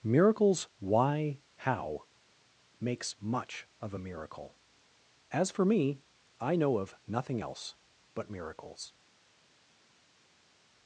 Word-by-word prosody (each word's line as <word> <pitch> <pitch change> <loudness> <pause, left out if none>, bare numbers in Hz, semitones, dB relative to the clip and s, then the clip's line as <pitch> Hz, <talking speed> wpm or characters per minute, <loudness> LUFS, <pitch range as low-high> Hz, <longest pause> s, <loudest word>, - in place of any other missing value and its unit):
Miracles 195 - +6
"Why, 140 +8 +3 0.2
how 130 -6 -2 0.7
makes 120 +2 -3
much 115 +5 -4
of 105 -2 -9
a 100 - -5
miracle? 90 -5 -11 0.7
As 180 +7 +2
for 190 +1 +2
me, 145 -10 +4 0.4
I 150 +10 +2
know 145 -5 +4
of 95 0 -6
nothing - - -2
else - - -8 0.4
but - - -7
miracles. - - -11
135 Hz, 100 wpm, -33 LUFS, 110-170 Hz, 0.7 s, Miracles